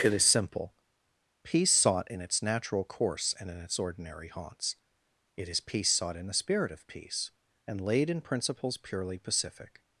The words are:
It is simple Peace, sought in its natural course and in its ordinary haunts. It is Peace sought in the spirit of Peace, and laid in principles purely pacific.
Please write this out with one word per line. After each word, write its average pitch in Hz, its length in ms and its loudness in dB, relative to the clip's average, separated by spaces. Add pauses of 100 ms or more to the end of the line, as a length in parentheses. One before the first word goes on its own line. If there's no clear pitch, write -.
It 107 100 6
is 101 100 4
simple 87 500 4 (680)
Peace, 180 280 4
sought 95 380 6
in 95 120 -6
its - 200 -2
natural 107 420 0
course - 560 -2
and 92 120 -8
in 87 60 -10
its 85 200 -6
ordinary 82 520 -6
haunts. - 460 -8 (640)
It 92 100 -6
is 87 120 -4
Peace - 340 0
sought 87 240 -2
in 87 80 -10
the 98 80 -8
spirit 185 380 -2
of - 160 -16
Peace, - 420 -8 (380)
and 104 120 -4
laid 117 300 2
in 170 120 -4
principles 127 560 -2
purely 92 420 -6
pacific. - 640 -6 (160)